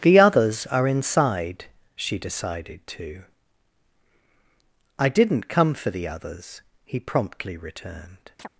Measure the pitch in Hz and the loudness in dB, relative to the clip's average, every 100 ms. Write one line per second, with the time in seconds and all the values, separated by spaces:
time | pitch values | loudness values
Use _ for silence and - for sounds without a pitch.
0 | 165 190 202 123 110 107 - 131 131 135 | 8 8 8 6 2 -2 -4 0 2 0
1 | 131 - 139 95 85 92 - _ _ - | 0 0 2 0 -6 -10 -20 _ _ -12
2 | - 101 95 - 95 85 82 90 - - | -8 -6 -8 -8 -8 -8 -12 -18 -18 -14
3 | 82 87 95 _ _ _ _ _ _ _ | -14 -14 -20 _ _ _ _ _ _ _
4 | _ _ _ _ _ _ _ _ _ - | _ _ _ _ _ _ _ _ _ -2
5 | 139 165 226 139 - - 160 143 - 92 | 0 4 2 2 -2 0 2 0 -6 -6
6 | 85 78 80 85 - - _ _ _ 123 | -8 -8 -12 -14 -16 -20 _ _ _ -8
7 | - 139 101 - 98 85 80 - 92 82 | -2 -4 -4 -10 -14 -12 -14 -14 -14 -16
8 | 85 95 - _ - | -18 -20 -20 _ -20